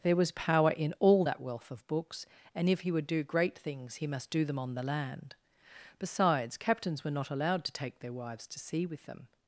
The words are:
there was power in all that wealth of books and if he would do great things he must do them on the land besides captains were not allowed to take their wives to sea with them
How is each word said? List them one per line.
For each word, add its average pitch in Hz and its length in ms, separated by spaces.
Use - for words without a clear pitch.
there 175 120
was 175 160
power 160 400
in 156 280
all 196 260
that 143 180
wealth 123 300
of 123 160
books - 380
and 175 140
if 185 120
he 180 100
would 156 160
do 160 160
great 165 360
things 131 380
he 156 100
must 139 240
do 160 140
them 143 140
on 127 160
the 123 80
land 139 520
besides 160 580
captains 190 460
were 151 80
not 143 200
allowed 156 340
to - 80
take - 260
their 123 140
wives 120 360
to - 100
sea 170 280
with 160 200
them - 220